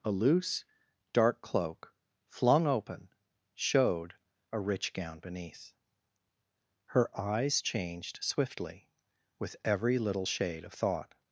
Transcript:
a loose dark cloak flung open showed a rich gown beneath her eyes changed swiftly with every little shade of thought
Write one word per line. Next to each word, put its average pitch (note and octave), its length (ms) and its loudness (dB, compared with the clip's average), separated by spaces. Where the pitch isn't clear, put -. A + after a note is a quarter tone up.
a - 80 2
loose C3 540 2
dark A#2 280 4
cloak - 520 -4
flung C#3 400 4
open A2 440 -4
showed F2+ 640 2
a A2+ 80 -2
rich G2 340 -2
gown E2 260 -6
beneath F2+ 540 -10
her A#2+ 240 2
eyes A2 420 -2
changed F2 580 -6
swiftly - 720 -4
with - 260 -8
every A2+ 340 2
little G2 280 0
shade E2+ 400 -4
of F2 80 -14
thought F2+ 420 -2